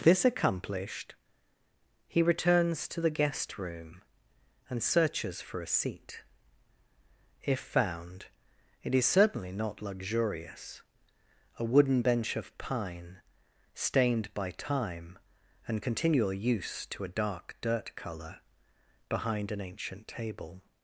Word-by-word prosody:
This 185 Hz, +7 st, +8 dB
accomplished, 95 Hz, -, 0 dB, 0.9 s
he 170 Hz, -, +4 dB
returns 170 Hz, -1 st, +4 dB
to 170 Hz, -, -5 dB
the 165 Hz, -1 st, +3 dB
guest 150 Hz, -7 st, 0 dB
room 85 Hz, -1 st, -8 dB, 0.7 s
and 120 Hz, -2 st, -4 dB
searches 165 Hz, +5 st, +2 dB
for -, -, -7 dB
a -, -, -9 dB
seat. -, -, -1 dB, 1.2 s
If -, -, +1 dB
found, 85 Hz, +2 st, -1 dB, 0.6 s
it -, -, -1 dB
is 130 Hz, -, +5 dB
certainly 130 Hz, -, +5 dB
not 105 Hz, +1 st, -4 dB
luxurious 100 Hz, -3 st, -4 dB, 0.8 s
a 115 Hz, -, -1 dB
wooden 135 Hz, 0 st, +6 dB
bench 120 Hz, -2 st, +2 dB
of -, -, -9 dB
pine, 85 Hz, -1 st, -5 dB, 0.6 s
stained 120 Hz, -4 st, +2 dB
by 95 Hz, -3 st, -3 dB
time 90 Hz, -10 st, -4 dB, 0.5 s
and 110 Hz, -2 st, -2 dB
continual 120 Hz, -1 st, +2 dB
use 110 Hz, 0 st, -1 dB
to 100 Hz, -, -6 dB
a 90 Hz, -, -11 dB
dark 105 Hz, -5 st, -3 dB
dirt 115 Hz, -2 st, -2 dB
color, 80 Hz, -1 st, -9 dB, 0.7 s
behind 105 Hz, -3 st, -2 dB
an 105 Hz, -1 st, -4 dB
ancient 95 Hz, +2 st, -8 dB
table. 105 Hz, -6 st, -8 dB
110 Hz, 115 wpm, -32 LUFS, 95-130 Hz, 1.2 s, This